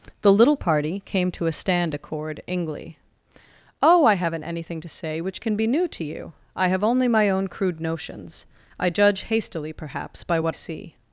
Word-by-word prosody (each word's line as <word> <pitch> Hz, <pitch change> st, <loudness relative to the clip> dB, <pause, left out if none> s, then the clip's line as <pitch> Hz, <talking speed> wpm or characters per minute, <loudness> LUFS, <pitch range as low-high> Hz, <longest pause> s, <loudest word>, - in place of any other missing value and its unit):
The 200 Hz, -2 st, +8 dB
little 240 Hz, +8 st, +6 dB
party 160 Hz, -, 0 dB
came 185 Hz, -2 st, -1 dB
to 170 Hz, -, -5 dB
a 165 Hz, -, +1 dB
stand 175 Hz, 0 st, +1 dB
accord 155 Hz, +1 st, -7 dB
ingly.' 165 Hz, -3 st, -5 dB, 0.9 s
Oh, 340 Hz, -1 st, +8 dB
I 215 Hz, -3 st, +7 dB
haven't 165 Hz, -3 st, -3 dB
anything 170 Hz, -1 st, -7 dB
to 170 Hz, -, -12 dB
say 160 Hz, -1 st, -4 dB
which 190 Hz, +2 st, -5 dB
can 220 Hz, -2 st, -2 dB
be 220 Hz, +1 st, 0 dB
new 315 Hz, +10 st, +2 dB
to -, -, -5 dB
you. 155 Hz, +1 st, -9 dB, 0.2 s
I 185 Hz, -1 st, +2 dB
have 185 Hz, +2 st, 0 dB
only 250 Hz, +3 st, +3 dB
my 220 Hz, -3 st, +4 dB
own 190 Hz, 0 st, 0 dB
crude 180 Hz, -2 st, -3 dB
notions. 105 Hz, -, -7 dB, 0.3 s
I 180 Hz, -, +2 dB
judge 205 Hz, +2 st, +3 dB
hastily, 165 Hz, -9 st, -2 dB
perhaps, 155 Hz, -3 st, -7 dB
by 170 Hz, -2 st, 0 dB
what 160 Hz, 0 st, -1 dB
see. 165 Hz, -1 st, -6 dB
175 Hz, 190 wpm, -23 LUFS, 160-205 Hz, 0.9 s, The